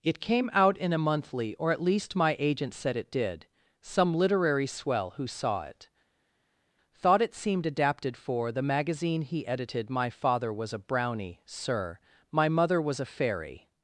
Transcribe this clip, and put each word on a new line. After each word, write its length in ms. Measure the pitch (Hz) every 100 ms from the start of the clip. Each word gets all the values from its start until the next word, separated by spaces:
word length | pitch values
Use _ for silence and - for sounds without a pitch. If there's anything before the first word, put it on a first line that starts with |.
"It 160 | 160 -
came 300 | - 240 254
out 280 | 196 190 196
in 140 | 175
a 40 | 165
'Monthly,' 560 | 156 151 - 127 110 -
or 140 | 160
At 80 | 165
least 360 | 175 202 -
my 200 | 185 156 -
agent 340 | 147 143 139
said 240 | - 139 117
it 140 | -
did: 340 | 131 107 82 - _ _ _
Some 340 | - - 180
literary 500 | 165 185 196 170 139
swell, 460 | 139 - - 117 92
who 160 | - 127
saw 340 | - 123 98
It, 280 | 71 - - _ _ _ _ _ _ _ _ _ _
thought 280 | _ 185 202
it 120 | 226
seemed 320 | - 214 190
adapted 520 | 160 143 143 143 139 123
for 340 | - 120 117
The 120 | 120
Magazine 580 | 139 139 151 151 170 160
he 260 | 143 165 110
edited. 420 | 131 123 123 107
"My 220 | 127 123
father 420 | - 135 123 117
was 200 | 107 110
a 60 | 107
Brownie, 640 | - 131 123 117 92 85
Sir; 560 | - - - 117 90 85 _ _ _
My 160 | 156 156
mother 320 | 160 170 175
was 180 | 151 135
a 60 |
Fairy. 640 | 131 - 127 95 76 64 _ _